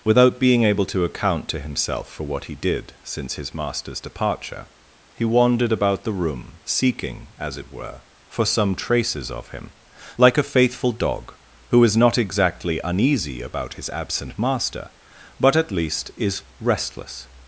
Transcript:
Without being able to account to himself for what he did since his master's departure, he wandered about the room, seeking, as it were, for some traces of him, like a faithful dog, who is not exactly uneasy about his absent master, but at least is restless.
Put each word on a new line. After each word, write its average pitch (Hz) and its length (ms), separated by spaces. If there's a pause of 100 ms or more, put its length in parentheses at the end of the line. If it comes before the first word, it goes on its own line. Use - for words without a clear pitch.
Without 123 360
being 123 240
able 104 220
to 90 200
account 85 440
to 80 100
himself 71 480
for - 160
what 71 220
he 76 100
did 71 380 (100)
since - 320
his 73 180
master's 71 480
departure, - 640 (480)
he 113 120
wandered 120 460
about 101 320
the 113 100
room, 78 520
seeking, 65 600 (120)
as 73 180
it 67 140
were, 58 300 (260)
for - 180
some 101 280
traces 90 560
of 58 200
him, - 220 (460)
like 127 200
a 143 60
faithful 127 500
dog, 71 400 (360)
who 120 140
is 110 140
not 117 200
exactly 90 680
uneasy 87 560
about 64 340
his - 140
absent 76 500
master, 127 520 (480)
but 135 180
at 160 160
least 82 420
is 101 280 (180)
restless. - 680 (200)